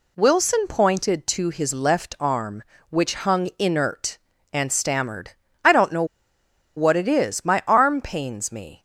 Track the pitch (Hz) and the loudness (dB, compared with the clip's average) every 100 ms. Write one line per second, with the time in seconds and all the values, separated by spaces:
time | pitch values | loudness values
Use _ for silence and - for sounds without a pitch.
0 | _ - 226 349 - 466 403 - 196 190 | _ 2 4 4 2 0 -2 2 2 2
1 | - 175 - - 175 160 143 135 139 170 | 0 -2 -2 -2 -4 -2 -4 0 0 0
2 | - - 143 127 107 104 - _ _ 160 | -2 -4 -2 -2 -4 -10 -16 _ _ -2
3 | 170 - 196 185 180 - 196 156 135 - | -2 -2 0 0 -2 -2 0 0 -2 -4
4 | - - _ _ _ 147 135 - - 135 | -10 -10 _ _ _ -6 -2 -2 -2 -2
5 | 127 104 92 _ _ _ - 311 196 165 | -4 -8 -14 _ _ _ 4 4 2 0
6 | 165 _ _ _ _ _ _ - 156 165 | -4 _ _ _ _ _ _ 0 2 2
7 | 190 294 120 - - 196 - 226 269 285 | 2 0 0 -4 0 0 2 4 4 0
8 | - 165 135 107 - 113 82 - | -6 -8 -8 -8 -10 -10 -14 -18